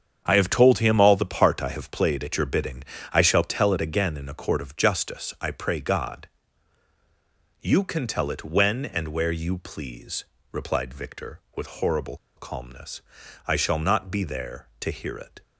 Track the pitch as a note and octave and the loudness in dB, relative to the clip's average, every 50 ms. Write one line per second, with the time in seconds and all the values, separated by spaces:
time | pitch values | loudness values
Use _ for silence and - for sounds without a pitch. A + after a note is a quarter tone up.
0 | _ _ _ _ _ - F#2+ G2+ F#2+ F2+ - - B2 B2+ B2 - A#2 A2 G#2+ G#2+ | _ _ _ _ _ 2 4 4 4 2 6 8 8 8 8 6 4 4 6 8
1 | G2+ G#2 G2+ G2 G#2+ - - - G2 E2+ - - C#2+ C2 - D2+ C#2 - - - | 8 8 8 6 2 -4 2 4 4 4 4 2 -4 -4 -4 -6 -8 -10 -2 0
2 | F#2+ E2 D2 C2+ C#2+ D2 - - D2+ C2+ D#2+ D#2+ C2 - B1+ B1+ C2+ - - - | 0 2 2 -2 -4 -4 -2 -2 -2 0 0 -2 -2 -2 -8 -10 -14 -14 -16 -16
3 | - - - E2 E2+ - - F2+ E2 - - - A2 G#2 F#2+ E2+ E2 D#2+ D#2 G2+ | -14 0 2 2 4 4 4 2 2 0 0 2 2 2 2 2 -2 -2 0 -2
4 | G2+ F2 D2+ C#2+ C#2 C#2 C#2 - - - E2+ C#2+ C#2+ C#2 - - - G#2+ G2 - | -2 -2 -4 -6 -8 -8 -10 -6 -2 -2 -2 -2 -2 -8 -4 2 2 2 2 0
5 | - - - - - - - _ - D#2 - - - - F2 D#2 C#2 - F#2+ F#2 | -6 -6 -8 -12 -12 -14 -10 _ -6 -6 -6 -4 -4 -4 -4 -2 0 0 0 0
6 | C2 A1 - - - _ _ _ _ _ _ _ _ _ _ _ _ _ _ _ | -2 -6 -10 -14 -16 _ _ _ _ _ _ _ _ _ _ _ _ _ _ _
7 | _ _ _ _ _ _ _ _ _ _ _ _ - F2 B2 F#3 F#3+ - - D#3+ | _ _ _ _ _ _ _ _ _ _ _ _ 0 2 2 2 2 0 -4 -4
8 | C3 A2+ - - D2 D2 C#2 - - D#2 D#2+ G2+ G2+ G2+ A2 B2+ C#3 - - F2 | -4 -2 -2 -2 0 0 -2 -6 -6 0 2 2 2 2 2 -2 -6 -4 -4 -4
9 | D#2 D#2 D2+ D#2+ E2 E2+ E2+ D#2+ E2 F2 F#2 F2 _ - - D#2 D2 B1+ A#1+ A#1 | -4 -2 -2 0 0 0 0 0 -2 -2 -2 -4 _ -12 -10 -8 -8 -8 -10 -14
10 | A#1 A#1 - - - _ _ _ _ _ - D2+ C#2+ - D2 C2 C2 B1+ B1+ C#2 | -12 -10 -10 -10 -10 _ _ _ _ _ -8 -8 -4 -2 -2 -2 -2 -4 -8 -12
11 | C#2+ - - - - A#1+ D2+ - _ _ _ - D2+ - - - G2+ F2 D#2+ D2+ | -12 -12 -10 -12 -12 -12 -14 -16 _ _ _ -10 -10 -10 -6 -4 -2 0 0 -2
12 | C2 - C2 - _ _ _ _ - - - C2 A#1+ A#1+ B1 - - - - - | -4 -6 -12 -12 _ _ _ _ -12 -10 -10 -10 -10 -12 -16 -16 -14 -14 -14 -16
13 | _ _ - - - - - - _ - D#2+ D2+ - - E2 D#2 D#2 F#2 G#2 - | _ _ -20 -20 -20 -20 -20 -12 _ -2 0 0 2 0 0 0 2 2 0 0
14 | - F#2+ F#2 G#2 F#2+ D2 C#2+ B1+ B1 A#1+ A#1+ C2+ - _ _ _ - - - - | 0 -4 -4 -4 -4 -4 -6 -8 -8 -8 -10 -14 -16 _ _ _ -6 -6 -6 -4
15 | - D2+ A1+ - - - _ - _ _ _ | -8 -8 -8 -8 -14 -16 _ -20 _ _ _